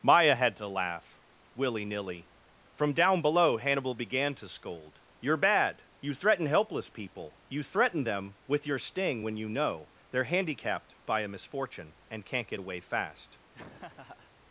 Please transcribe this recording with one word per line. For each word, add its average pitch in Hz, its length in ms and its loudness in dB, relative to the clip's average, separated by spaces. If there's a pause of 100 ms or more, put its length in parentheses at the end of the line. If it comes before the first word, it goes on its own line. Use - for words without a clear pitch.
Maya 156 300 8
had 120 220 4
to 107 120 -8
laugh, 92 540 -4 (320)
willy 117 320 0
nilly. 98 420 -4 (440)
From 147 200 0
down 175 300 4
below 156 360 4
Hannibal 131 360 0
began 127 400 -2
to 104 160 -12
scold. 80 500 -10 (200)
"You're 147 180 0
bad. 156 460 2 (160)
You 143 160 -4
threaten 180 320 2
helpless 160 420 0
people, 92 480 -12 (120)
you 143 120 -4
threaten 175 440 0
them 101 320 -4 (120)
with 143 180 0
your 143 120 -2
sting 135 480 -2
when 110 140 -4
you 107 120 -6
know 107 400 -4 (220)
they're 127 180 -2
handicapped 147 680 -4 (100)
by 110 140 0
a 104 60 -4
misfortune 101 680 -8 (160)
and 107 160 -10
can't 123 200 -4
get 104 140 -6
away 92 220 -8
fast. - 580 -8 (1120)